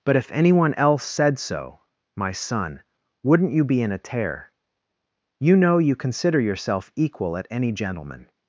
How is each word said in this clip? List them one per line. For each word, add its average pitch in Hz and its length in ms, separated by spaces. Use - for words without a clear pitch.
"But 139 120
if 127 160
anyone 165 460
else 147 260
said 147 340
so, 69 420
my 95 160
son, 92 500
wouldn't 160 300
you 151 140
be 127 160
in 107 100
a 95 60
tear. 95 540
You 165 180
know 175 220
you 147 160
consider 143 460
yourself 101 560
equal 98 400
at 92 140
any 120 220
gentleman." 82 580